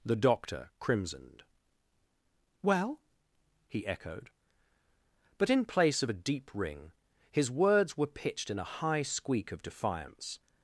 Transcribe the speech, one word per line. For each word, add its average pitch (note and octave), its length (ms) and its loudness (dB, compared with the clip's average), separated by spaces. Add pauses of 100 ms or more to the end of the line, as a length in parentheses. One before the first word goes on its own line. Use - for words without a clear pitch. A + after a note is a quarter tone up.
The A#2 120 2
doctor G#2+ 640 2
crimsoned. D2 640 -2 (1200)
"Well?" G3+ 380 2 (680)
he G#2 180 -4
echoed, F2+ 460 -6 (1040)
but G3+ 140 2
in C4 120 4
place E3 380 4
of A#2+ 80 0
a F#2+ 140 -4
deep - 320 -4
ring D#2 400 -6 (360)
his C3 220 0
words G3 460 4
were D3 100 0
pitched - 420 -8
in G2 100 -4
a - 200 -10
high D#3 220 0
squeak - 500 -4
of E2 100 -10
defiance. - 760 -6 (240)